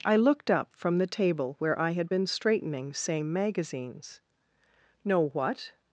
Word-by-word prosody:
I 215 - +5
looked 275 +4 +4
up 200 -5 +2
from 175 -1 0
the 185 +1 +3
table 170 - 0
where 155 0 +1
I 165 +1 +2
had 170 0 -2
been 190 +1 +1
straightening 155 -10 0
same 155 0 -2
magazines. 170 - -4 0.8
"Know 180 -7 +3
what?" 440 - -3
175 Hz, 150 wpm, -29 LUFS, 155-205 Hz, 0.8 s, I